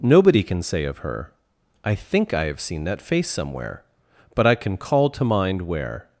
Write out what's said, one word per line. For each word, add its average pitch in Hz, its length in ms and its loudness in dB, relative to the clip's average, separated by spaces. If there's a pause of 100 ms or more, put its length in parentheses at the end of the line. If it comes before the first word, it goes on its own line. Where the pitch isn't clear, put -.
Nobody 151 380 6
can 90 220 -2
say 80 220 -4
of 69 140 -6
her, 60 320 -8 (520)
"I 107 100 0
think 202 400 -2
I 80 120 0
have 73 140 -6
seen 78 260 -8
that 92 180 -4
face - 260 -2
somewhere, 67 540 -8 (500)
but 113 140 4
I 120 80 6
can 101 200 -4
call 143 360 0
to - 120 -4
mind 95 380 0
where." 73 460 -6 (120)